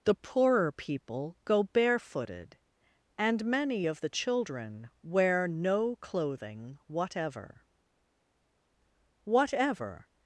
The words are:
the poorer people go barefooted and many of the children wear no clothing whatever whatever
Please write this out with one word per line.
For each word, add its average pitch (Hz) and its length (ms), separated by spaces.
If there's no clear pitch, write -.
the 208 120
poorer 254 560
people 143 720
go 208 160
barefooted 196 960
and 220 260
many 247 420
of 156 180
the 156 100
children 120 800
wear 180 460
no 196 480
clothing 131 880
whatever 160 760
whatever 233 840